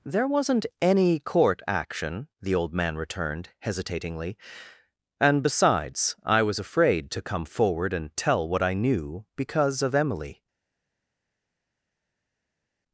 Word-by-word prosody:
"There 220 +7 0
wasn't 275 -5 +1 0.2
any 180 -2 +4
court 145 - +2
action," 85 - -4
the 95 -1 -1
old 85 -3 -2
man 85 -3 -1
returned, 80 +1 -6
hesitatingly. 85 +3 -6 0.8
"And 145 0 +4
besides, 150 -2 +4
I 110 +1 +4
was 105 -2 0
afraid 100 - +1
to - - -6
come 85 - -4
forward 90 +5 -1
and 80 -5 -6
tell 80 - +1
what 95 +2 -1
I 90 0 +1
knew, 100 - -2
because 140 0 0
of 135 0 0
Emily. 140 - -1
100 Hz, 120 wpm, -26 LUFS, -, 0.8 s, any